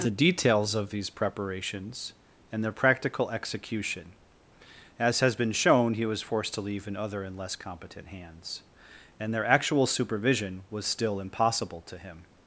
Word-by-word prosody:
The 120 - +2
details 115 - +4
of 105 -2 -2
these 105 -1 -5
preparations 100 +2 -5 0.4
and 110 0 -3
their 110 - -1
practical 130 +2 +3
execution, 110 -3 -5 0.8
as 120 0 +3
has 130 -3 +4
been 115 -1 0
shown, 115 +2 +5
he 115 +1 -1
was 110 -2 -2
forced 110 -1 -3
to 110 - -3
leave 100 0 -6
in 100 - -6
other 105 -1 -5
and 95 -1 -10
less 95 -1 -6
competent - - -13
hands, 85 -2 -11 0.5
and 110 +1 -4
their 110 -1 0
actual 140 -1 +5
supervision 110 -6 0
was 105 -1 -6
still 110 -4 0
impossible 95 -1 -1
to 90 - -14
him. 90 -2 -17
105 Hz, 160 wpm, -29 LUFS, 95-115 Hz, 0.8 s, shown